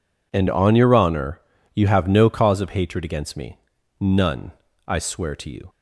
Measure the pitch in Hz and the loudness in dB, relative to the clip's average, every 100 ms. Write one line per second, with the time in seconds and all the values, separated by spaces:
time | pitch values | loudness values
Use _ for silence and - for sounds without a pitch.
0 | _ _ _ 101 95 80 98 113 123 120 | _ _ _ -2 0 2 4 4 6 4
1 | 87 80 67 82 _ _ _ - 101 98 | 4 -2 -6 -10 _ _ _ -2 2 2
2 | 87 101 113 - 110 98 92 98 90 92 | 2 4 4 4 0 0 -4 -4 -6 -6
3 | 82 80 73 - 62 - _ _ _ _ | -8 -8 -8 -12 -14 -16 _ _ _ _
4 | 98 95 90 64 65 _ _ _ - 87 | 0 2 0 -4 -12 _ _ _ -6 -6
5 | - - 82 71 78 60 - _ | -6 -8 -8 -8 -12 -16 -18 _